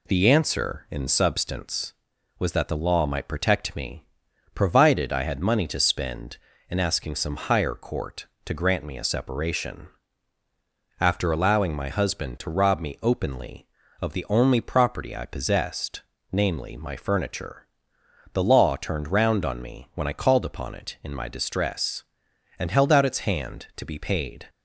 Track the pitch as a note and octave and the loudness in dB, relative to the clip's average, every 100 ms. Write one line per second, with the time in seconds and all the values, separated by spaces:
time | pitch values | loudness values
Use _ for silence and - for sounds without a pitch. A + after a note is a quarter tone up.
0 | - F#2 G2 D3+ - - G1+ - _ D#2 | 2 4 6 6 4 -2 -2 -4 _ -6
1 | C2+ - F2+ - - B1 - - - _ | -2 2 2 2 -6 -8 -8 -10 -10 _
2 | _ _ _ _ F2+ E2+ D2 D#2 E2+ F2 | _ _ _ _ -2 0 -2 0 2 2
3 | D2 C#2 - D2+ - G#2 - - B1 B1 | 2 0 -4 -2 2 0 0 -8 -8 -10
4 | _ _ _ _ _ - G2 A2+ D#3 F#2+ | _ _ _ _ _ 0 4 6 6 4
5 | C#2 C2+ D2 C#2 F#2+ A#2 D#2+ D#2 - - | 0 -2 -2 -2 0 0 -2 0 0 0
6 | C2 A1+ A#1 - _ _ _ F#2 F2 - | -4 -6 -12 -14 _ _ _ -2 0 -2
7 | D#2 D2 D2+ C#2+ - A#2 D2 - - D2 | -4 -4 -4 -6 0 2 2 -4 -8 -6
8 | G1+ - - _ - E2 F2+ F#2 D2 C2 | -6 -12 -18 _ -8 -2 0 0 -4 -6
9 | A1+ C2 - C2+ E2 D#2+ A#1+ G1+ - _ | -4 -4 -4 -2 -2 -2 -6 -10 -16 _
10 | _ _ _ _ _ _ _ _ _ _ | _ _ _ _ _ _ _ _ _ _
11 | F2+ - E2+ D#2+ F#2 G#2+ F#2 D2+ C#2 F2 | 0 2 0 2 2 2 2 -2 -4 0
12 | G2+ - C2+ B1 - E2 G2 E2+ D#2+ - | -2 -2 -8 -6 -4 2 2 2 -4 -2
13 | A#2 B2 D2+ B1+ A#1+ C2+ _ _ _ _ | 0 0 -2 -4 -8 -14 _ _ _ _
14 | E2+ F2+ - G#2+ C3 B2 - C3 B2 - | -4 -4 0 4 4 4 2 2 2 0
15 | A2+ G#2+ A#1+ C2+ C#2 G2+ - - - - | -8 -8 -8 -6 0 2 0 -6 -10 -10
16 | _ _ _ F#2+ G2+ D#2+ A1 G#1 C#2+ C2+ | _ _ _ 0 2 0 -6 -8 -8 -6
17 | - G2+ C#2 - G1+ - _ _ _ _ | 0 0 0 -8 -12 -14 _ _ _ _
18 | _ _ - F#2+ F#2 B2+ F2 C2+ - D#2 | _ _ -4 0 6 8 6 2 -4 -4
19 | D2+ G2 A2+ G#2+ D#2 B1 A#1+ A1+ - - | 0 2 2 2 0 -4 -10 -14 -12 -6
20 | D2 - - C3 D#2+ - A#1 G1+ - - | -4 0 4 4 0 -6 -8 -8 -12 -12
21 | D2 C#2 A1+ B1 - F#2 D#2 - - - | -8 -6 -6 -6 -4 -2 -2 -2 -6 -8
22 | _ _ _ _ _ - F2 A2+ C#3+ D3 | _ _ _ _ _ -6 0 2 6 6
23 | C3+ - - E2 A#1+ G#1+ - - - D2+ | 4 0 -2 -2 -2 -10 -14 -12 -8 -6
24 | - F#2+ C2 A1 - _ | -2 -2 -2 -10 -20 _